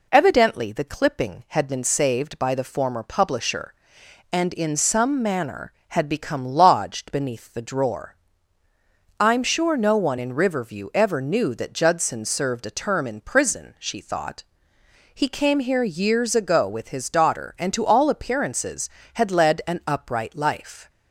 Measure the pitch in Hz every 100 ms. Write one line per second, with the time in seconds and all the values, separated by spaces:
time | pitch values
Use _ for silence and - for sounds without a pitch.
0 | _ 262 381 285 226 - 110 110 143 -
1 | 285 - 113 90 - 160 139 131 123 -
2 | 143 123 147 - 131 131 127 - 131 120
3 | 110 - 190 120 - 82 - _ _ -
4 | - - _ 180 180 - 160 147 - 220
5 | 247 285 220 185 147 69 - _ _ 180
6 | 147 151 - 147 127 139 185 123 92 -
7 | - 143 139 113 - - 117 131 131 90
8 | - _ _ _ _ _ _ _ _ _
9 | _ _ 214 240 247 - 330 294 208 214
10 | 165 123 123 127 190 151 113 104 98 -
11 | 214 147 135 214 180 113 - - 165 175
12 | - 117 110 - 135 120 107 - - 185
13 | 127 107 - 262 269 - 67 _ - 101
14 | - - 73 - - _ _ _ _ _
15 | _ - 277 - 285 285 247 254 240 156
16 | 202 226 240 240 185 165 98 110 - 135
17 | - 170 160 113 67 - 180 226 - 233
18 | 294 254 - 262 180 120 - - - -
19 | - - 190 175 156 160 - 175 - 143
20 | - 117 113 151 151 120 - - - _
21 | _